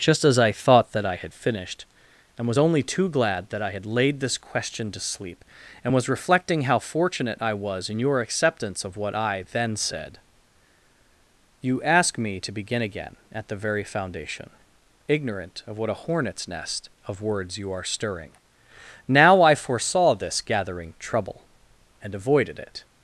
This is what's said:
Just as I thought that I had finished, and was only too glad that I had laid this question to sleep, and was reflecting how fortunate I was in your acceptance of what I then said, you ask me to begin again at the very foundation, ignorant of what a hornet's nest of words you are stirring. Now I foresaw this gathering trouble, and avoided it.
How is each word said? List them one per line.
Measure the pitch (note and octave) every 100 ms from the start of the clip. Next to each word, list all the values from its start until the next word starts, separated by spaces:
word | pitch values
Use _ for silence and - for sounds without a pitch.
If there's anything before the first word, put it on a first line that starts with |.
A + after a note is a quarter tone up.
Just | - D3+
as | D3+ B2
I | A2+
thought | - - B2 -
that | A2
I | G2+
had | F2+ F2
finished, | - - G#2+ F2+ - - _ _ _ _
and | - A#2+
was | A#2
only | D#3+ D#3+
too | - - F#3+
glad | C#3+ A2 F#2 F#2+
that | G#2
I | G#2
had | G2
laid | G#2+ A#2 C#3 C#3
this | C3+ -
question | - A#2+ - - A2
to | -
sleep, | - - F#2+ E2+ - - - -
and | B2
was | B2+ B2
reflecting | B2 - F3+ - D#3+
how | C3 A#2+
fortunate | - D#3 F3 - A#2+ -
I | A2+
was | G#2 G2+ F#2+ F#2
in | G#2+
your | C3+ C3+
acceptance | A2 - E3 - G#2 F2+
of | G2 G2
what | G#2
I | G#2 A2 G2 F2+
then | A#2 A#2
said, | G#2+ - D#2+ D2 - _ _ _ _ _ _ _ _ _ _ _ _ _ _
you | B2+ C3
ask | C#3 F3 E3+ -
me | A2 F#2+
to | -
begin | G#2 F#2+ A#2+
again | A2 G2+ C#2+ - _
at | A2 -
the |
very | G#2 G#2+ G#2
foundation, | G2+ G#2+ F#2 F2 D2+ - - _ _ _ _ _ -
ignorant | D3+ C3+ G2 E2+ -
of | - G#2+
what | A2
a | G2+
hornet's | - E3 A2+ - -
nest | E2+ - - - _ -
of | G2
words | G#2+ G#2 F2+ F#2+
you | G2
are | F#2
stirring. | F2 - A2+ F2 D2+ _ _ _ _ - - - -
Now | C3 E3 F#3+
I | D#3+
foresaw | C#3+ - A#2 - F#3 E3+ G#2+
this | F2 -
gathering | - G#2+ F#2 F2+ E2 -
trouble, | - A2+ F#2 - _ _ _ _ _ _
and | G#2+ G2
avoided | G#2 C#3+ F2+ D2
it. | - - - _